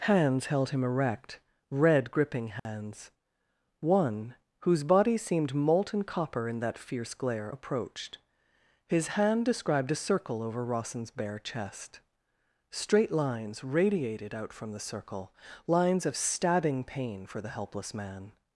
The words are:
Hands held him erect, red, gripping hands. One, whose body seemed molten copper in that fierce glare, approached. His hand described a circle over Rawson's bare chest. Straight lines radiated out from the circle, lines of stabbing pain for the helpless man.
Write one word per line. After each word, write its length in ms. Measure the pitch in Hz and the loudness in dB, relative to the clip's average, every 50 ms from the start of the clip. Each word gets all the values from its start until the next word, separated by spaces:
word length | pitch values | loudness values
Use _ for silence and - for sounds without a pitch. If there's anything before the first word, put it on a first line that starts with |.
| - | 4
Hands 380 | - 208 185 156 139 131 131 - | 6 6 6 6 6 4 2 0
held 240 | - 151 139 135 - | 0 2 2 2 2
him 120 | 143 135 127 | 0 0 0
erect, 580 | 123 123 131 139 127 107 - - - - - _ _ _ _ _ _ | 2 2 2 2 0 0 -2 -8 -18 -20 -20 _ _ _ _ _ _
red, 400 | 139 139 151 165 160 139 123 117 | 2 6 6 8 8 6 4 2
gripping 380 | - 151 147 - - 127 113 | 2 2 2 2 0 -6 -6
hands. 640 | 113 101 113 _ 110 110 107 104 107 104 - - - _ _ _ _ _ _ _ _ _ _ _ _ _ _ | -6 -8 -8 _ -8 -8 -6 -8 -8 -10 -14 -18 -20 _ _ _ _ _ _ _ _ _ _ _ _ _ _
One, 520 | - 156 185 202 170 123 104 107 107 123 - _ _ _ _ _ | 2 4 6 6 4 2 0 -2 -6 -10 -14 _ _ _ _ _
whose 220 | - 175 175 156 143 | 2 2 2 2 4
body 320 | 147 180 196 208 240 233 | 6 6 6 6 4 2
seemed 380 | 220 - - 185 165 151 135 131 | 0 0 0 2 2 2 2 2
molten 520 | 147 147 156 160 185 202 - - 208 196 | 2 4 4 4 4 2 0 -2 -4 -4
copper 440 | - - 185 160 - - 123 117 117 | -2 -2 -4 -4 -2 -2 -4 -4 -2
in 100 | 117 117 | -4 -2
that 200 | 117 113 - - | -2 -4 -4 -6
fierce 340 | - - 127 123 117 - - | -8 -6 -6 -6 -6 -8 -6
glare, 400 | - 139 127 117 107 104 107 | -4 -2 -2 -2 -2 -4 -6
approached. 680 | - - - - 143 123 98 - _ - - - - - _ _ _ _ _ _ _ _ _ _ _ _ _ | -10 -12 -6 -4 -2 -2 -4 -4 _ -12 -14 -14 -14 -18 _ _ _ _ _ _ _ _ _ _ _ _ _
His 200 | _ 180 165 160 - | _ 0 0 0 0
hand 380 | - 208 208 214 220 233 233 | 0 2 2 4 4 2 2
described 440 | 254 233 - - - 151 139 131 127 | 2 0 0 0 2 2 2 2 0
a 120 | 156 - | -2 -4
circle 400 | - - 196 185 - - 120 110 | 0 0 0 0 0 -4 -4 -4
over 200 | 113 113 110 120 | -4 -4 -4 -4
Rawson's 460 | 123 120 123 117 113 - - 120 117 - | -2 0 -2 -2 -2 -4 -6 -8 -8 -8
bare 300 | _ - 107 104 104 107 | _ -8 -6 -6 -6 -8
chest. 640 | _ - - 120 104 92 - - - - - - _ _ _ _ _ _ _ _ _ _ _ _ _ _ | _ -8 -6 -6 -8 -8 -8 -14 -16 -18 -20 -20 _ _ _ _ _ _ _ _ _ _ _ _ _ _
Straight 400 | - - - - 214 208 226 - | -10 -10 0 4 4 4 4 4
lines 540 | 160 160 147 135 120 113 110 104 113 - - | 0 0 0 0 -2 -4 -6 -8 -10 -10 -8
radiated 680 | 131 135 165 185 208 208 180 135 113 110 104 104 104 - | -2 2 2 2 4 2 0 -2 -4 -4 -6 -8 -10 -8
out 180 | 110 107 - | -8 -8 -10
from 200 | - - 117 110 | -10 -10 -10 -8
the 60 | 104 104 | -8 -8
circle, 540 | - - - 104 - - - 98 95 - _ _ - - - - _ | -8 -8 -8 -10 -10 -8 -8 -8 -10 -10 _ _ -20 -20 -20 -12 _
lines 380 | - 165 175 180 180 185 185 - | 0 2 4 4 4 2 2 0
of 100 | 156 139 | -2 -4
stabbing 680 | - - - - - - 175 175 180 156 151 135 131 127 | -2 -4 -2 -2 0 2 2 2 4 2 2 0 -2 -4
pain 400 | - - 139 131 120 104 95 92 | -6 -6 -6 -6 -6 -6 -10 -12
for 160 | - - 117 | -10 -10 -8
the 160 | 98 104 - | -8 -6 -6
helpless 380 | 117 104 - - 101 95 - - | -8 -8 -6 -8 -10 -8 -8 -8
man. 380 | 107 101 98 95 95 98 104 - _ _ _ _ | -8 -8 -8 -8 -10 -12 -16 -18 _ _ _ _